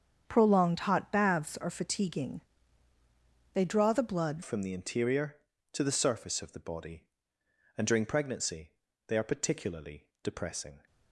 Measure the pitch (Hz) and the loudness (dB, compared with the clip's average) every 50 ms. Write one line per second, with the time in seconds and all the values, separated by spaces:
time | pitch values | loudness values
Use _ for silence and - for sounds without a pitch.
0 | _ _ _ _ _ _ - 240 220 214 202 190 180 175 170 - - 202 185 165 | _ _ _ _ _ _ 4 6 6 8 8 6 6 4 2 0 2 2 2 2
1 | - - - 208 208 196 180 160 151 - - - - 175 - - 180 - - - | 0 0 0 2 4 4 2 0 -2 -6 -10 -6 -6 -6 -4 -6 -6 -4 -2 -2
2 | 202 175 - 160 135 120 - 170 _ _ _ _ _ _ _ _ _ _ _ _ | -2 -2 -2 -4 -6 -6 -8 -12 _ _ _ _ _ _ _ _ _ _ _ _
3 | _ _ _ _ _ _ _ _ _ _ _ 190 190 165 - 214 208 220 226 285 | _ _ _ _ _ _ _ _ _ _ _ 0 0 2 4 4 4 4 4 2
4 | 247 - 196 175 165 156 147 160 180 - - 104 98 95 92 90 90 - - 120 | 0 0 0 0 0 0 -2 -4 -6 -4 -4 -2 -2 -2 -4 -6 -8 -2 0 0
5 | 120 120 131 139 151 143 143 _ _ _ _ _ _ _ - - 147 139 135 - | 2 2 2 2 0 -4 -8 _ _ _ _ _ _ _ -4 0 0 0 2 2
6 | - 139 113 - - 90 - - 82 - - 80 _ - 82 82 - 82 82 76 | 2 0 0 -2 -6 -6 -6 -6 -6 -10 -14 -12 _ -8 -8 -8 -8 -10 -14 -14
7 | _ _ _ _ _ _ _ _ _ _ _ _ _ _ _ - 107 104 117 110 | _ _ _ _ _ _ _ _ _ _ _ _ _ _ _ -4 0 2 2 2
8 | 107 - - 151 147 135 117 - - - 87 80 80 - _ _ _ _ _ _ | 2 0 0 -2 0 -2 -6 -6 -6 -6 -6 -8 -14 -18 _ _ _ _ _ _
9 | _ - 113 110 110 - 143 - - - 156 - - 104 85 80 73 76 76 71 | _ 0 0 0 0 0 -2 -2 -2 -4 -4 -4 -4 -6 -6 -6 -12 -12 -14 -14
10 | _ _ _ _ _ 107 - - 87 85 - - - 76 71 69 _ _ _ _ | _ _ _ _ _ -8 -6 -4 -8 -6 -6 -10 -12 -12 -16 -20 _ _ _ _
11 | _ _ | _ _